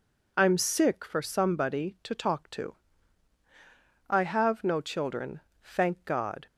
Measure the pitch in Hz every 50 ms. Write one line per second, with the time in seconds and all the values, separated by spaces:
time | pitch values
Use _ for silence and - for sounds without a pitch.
0 | _ _ _ _ _ _ _ 190 190 190 185 175 - - - - 320 262 202 _
1 | - - - 160 151 - - 208 190 190 175 151 135 135 139 143 156 185 - _
2 | _ - 220 - - 202 165 - _ - - - - - - _ _ _ _ _
3 | _ _ _ _ _ _ _ _ _ _ _ - - - - _ _ _ _ _
4 | _ _ 196 190 185 165 180 220 220 226 226 220 - 185 170 156 147 - - 170
5 | 147 131 127 120 123 135 - 156 _ _ _ _ _ - - - 180 175 175 _
6 | _ - 151 127 113 104 - - - _ _